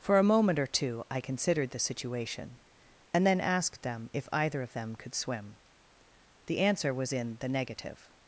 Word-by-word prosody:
For 200 0 +5
a 195 - +8
moment 210 -4 +6
or 140 - +2
two 125 -3 0
I 130 -1 -2
considered 135 +2 0
the 125 - -6
situation, 120 -1 -3 0.5
and 175 +3 +5
then 190 -1 +5
asked 185 -1 +1
them 115 -3 -6
if 140 -4 -5
either 155 -3 0
of 120 - -10
them 110 -2 -6
could 125 +3 -14
swim. 105 -7 -4 0.9
The - - -1
answer 190 -9 +3
was 130 0 -2
in 120 -4 -3
the 130 - -4
negative. 130 -4 -5
130 Hz, 180 wpm, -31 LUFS, 120-170 Hz, 0.9 s, a